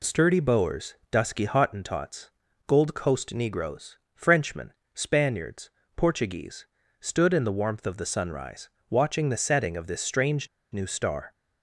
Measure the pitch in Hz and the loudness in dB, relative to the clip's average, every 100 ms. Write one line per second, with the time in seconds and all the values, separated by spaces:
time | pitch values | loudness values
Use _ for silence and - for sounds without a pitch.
0 | - - 165 185 135 117 85 69 - - | -2 2 4 4 4 4 2 -2 -10 -18
1 | _ 113 117 - 101 139 139 101 90 85 | _ 0 0 -2 0 2 2 -2 -6 -6
2 | 71 - - _ _ _ - 143 156 - | -6 -14 -18 _ _ _ 2 4 4 0
3 | 147 131 - 120 117 98 80 71 - _ | 0 0 -2 -4 -4 -4 -6 -8 -16 _
4 | _ _ - 170 143 - 60 _ _ - | _ _ 4 4 2 -8 -14 _ _ -12
5 | - 147 143 104 76 - - _ _ - | 0 2 2 -2 -6 -12 -20 _ _ 0
6 | 170 160 107 85 - - - _ _ _ | 0 2 -4 -4 -10 -16 -20 _ _ _
7 | - - 175 175 113 98 104 107 101 90 | -4 2 4 4 2 0 -2 -2 -6 -4
8 | 85 107 87 73 67 - - _ _ 117 | -4 -2 -4 -6 -10 -14 -20 _ _ 2
9 | 151 - 151 123 - 143 98 85 85 85 | 2 0 -2 -2 2 2 2 -4 -6 -6
10 | - 131 139 147 - _ _ 101 92 - | -2 0 2 0 -4 _ _ -6 -6 -2
11 | 98 71 - _ _ _ | -2 -4 -8 _ _ _